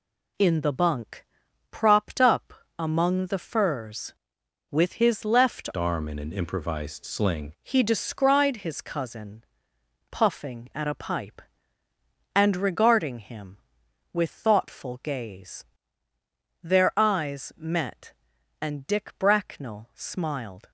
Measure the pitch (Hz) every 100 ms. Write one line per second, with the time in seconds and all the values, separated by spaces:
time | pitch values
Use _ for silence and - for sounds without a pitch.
0 | _ _ _ _ 190 160 147 131 175 131
1 | 113 - _ _ _ _ _ - 220 208
2 | - - 254 151 _ - _ - 160 160
3 | 175 185 185 190 - 226 196 131 110 107
4 | - _ _ _ _ _ _ 143 175 -
5 | 233 220 214 233 254 - - - - 82
6 | 78 73 76 95 87 92 78 78 76 -
7 | - - 101 80 76 - - 262 214 220
8 | - - 269 277 285 233 170 - - 147
9 | 127 113 104 107 _ _ _ _ _ _
10 | _ - 214 - 139 117 117 - 147 147
11 | - 165 104 - _ _ _ _ _ _
12 | _ _ _ 202 202 180 196 170 226 226
13 | 156 120 - 113 95 98 _ _ _ _
14 | _ 170 165 - 220 208 - - 135 123
15 | 151 139 113 95 - - - _ _ _
16 | _ _ _ _ _ _ 165 185 185 -
17 | 214 185 147 139 - - 160 170 127 -
18 | - _ _ _ _ _ 151 147 135 208
19 | - _ 196 208 - - 131 104 110 _
20 | - - 165 139 110 92 -